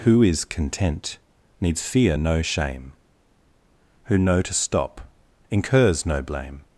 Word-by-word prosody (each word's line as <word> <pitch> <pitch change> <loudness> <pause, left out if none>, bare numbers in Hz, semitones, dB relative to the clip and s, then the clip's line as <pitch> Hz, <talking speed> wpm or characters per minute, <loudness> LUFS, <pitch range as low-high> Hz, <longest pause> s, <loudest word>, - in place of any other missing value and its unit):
Who 115 0 +7
is 85 -8 +3
content 70 -3 -4 0.4
Needs 85 -1 -1
fear 120 - +3
no 80 +2 0
shame. 70 -5 -4 1.1
Who 100 - +2
know 95 -1 +3
to - - -7
stop - - -1 0.4
Incurs 110 - +3
no 75 -5 -2
blame. 70 0 -9
80 Hz, 125 wpm, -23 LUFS, 70-95 Hz, 1.1 s, Who